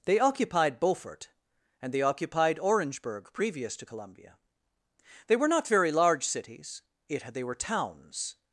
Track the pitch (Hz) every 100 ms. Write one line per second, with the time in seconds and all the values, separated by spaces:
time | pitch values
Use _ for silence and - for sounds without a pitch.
0 | - 214 262 269 240 175 156 123 175 175
1 | 98 78 - _ _ _ _ _ 131 135
2 | 139 143 160 160 160 160 185 214 147 139
3 | 123 104 - - 220 151 113 - - 110
4 | 101 90 90 _ _ _ _ _ _ _
5 | _ - _ 233 302 330 - 208 170 151
6 | 170 151 - 135 - 123 147 - _ _
7 | _ 135 123 123 123 123 - 214 117 76
8 | 76 - - - _